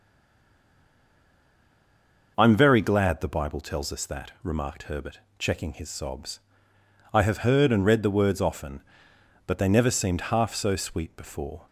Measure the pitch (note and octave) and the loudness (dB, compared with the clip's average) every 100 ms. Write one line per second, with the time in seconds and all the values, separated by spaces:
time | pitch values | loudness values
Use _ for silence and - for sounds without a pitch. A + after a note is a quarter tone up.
0 | _ _ _ _ _ _ _ _ _ _ | _ _ _ _ _ _ _ _ _ _
1 | _ _ _ _ _ _ _ _ _ _ | _ _ _ _ _ _ _ _ _ _
2 | _ _ _ - A2+ G#2+ C#3+ A#2+ G2+ G#2 | _ _ _ 4 6 8 6 6 4 2
3 | F#2+ E2+ D#2 E2 D2 D2 - D#2 C#2+ C#2 | 2 0 -4 -4 -4 -8 -8 -8 -6 -10
4 | - C#2+ - - F2+ D#2 C#2 - - D2 | -10 -10 -12 -12 -6 -6 -6 -10 -10 -10
5 | D2 - _ _ - E2+ E2+ - D2+ - | -10 -18 _ _ -6 -4 -8 -10 -14 -10
6 | C#2 C2 - - _ _ _ _ _ _ | -10 -10 -14 -18 _ _ _ _ _ _
7 | _ A2 G2+ G2+ A#2 C3+ C#3+ G#2+ F#2+ A2 | _ 2 2 0 2 2 4 4 4 4
8 | G#2 G2+ G2+ F#2+ F2+ - C#2+ C#2 _ _ | 2 2 2 2 -2 -4 -14 -14 _ _
9 | _ _ _ _ - F2+ F#2+ G#2+ B2 - | _ _ _ _ -8 -2 2 4 2 -2
10 | G2 F2 - A2+ A2+ - G#2+ F#2+ - - | -2 -2 -2 -2 -2 -2 -4 -4 -6 -8
11 | D#2+ - - - C#2+ D#2+ - | -10 -12 -14 -10 -10 -12 -20